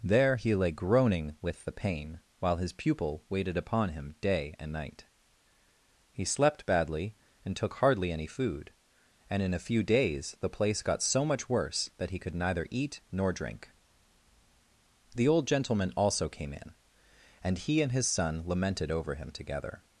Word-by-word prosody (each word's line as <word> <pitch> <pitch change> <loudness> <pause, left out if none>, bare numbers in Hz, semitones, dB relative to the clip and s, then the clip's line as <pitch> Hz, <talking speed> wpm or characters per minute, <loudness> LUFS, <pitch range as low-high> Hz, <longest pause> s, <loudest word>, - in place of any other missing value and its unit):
There 130 +8 +6
he 110 -2 +2
lay 95 -3 +2
groaning 90 -4 +3
with - - -5
the - - -6
pain, 80 -4 -5 0.2
while 90 -1 +2
his 90 -1 -3
pupil 95 - -1
waited 95 -2 -1
upon 110 +3 +1
him 75 -2 -10
day 80 -6 0
and 80 -1 -8
night. 75 -3 -8 1.1
He 95 - -5
slept 150 - +3
badly 85 +5 +1 0.3
and 95 0 -4
took 105 - -3
hardly 110 -10 +4
any 80 -1 -4
food; 80 - -4 0.6
and 100 -1 0
in 95 -1 0
a 85 - -5
few 115 -2 +2
days 70 -7 +2
the - - -2
place 105 -1 0
got - - 0
so 135 +1 +4
much 145 -2 -1
worse - - +1
that 90 - -4
he 90 -1 -6
could - - -8
neither 90 -1 -1
eat 135 -2 -3
nor 95 +1 +1
drink. 90 - -8 1.4
The 120 +2 +3
old 155 -3 +5
gentleman 120 -10 +1
also 100 0 +3
came 70 -1 -9
in, - - -14 0.7
and 90 0 0
he 150 +11 +3
and 145 -4 +1
his 130 -1 +3
son 80 -2 +1
lamented 90 +2 -1
over 80 0 -2
him - - -11
together. - - -8
95 Hz, 170 wpm, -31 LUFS, 85-115 Hz, 1.4 s, There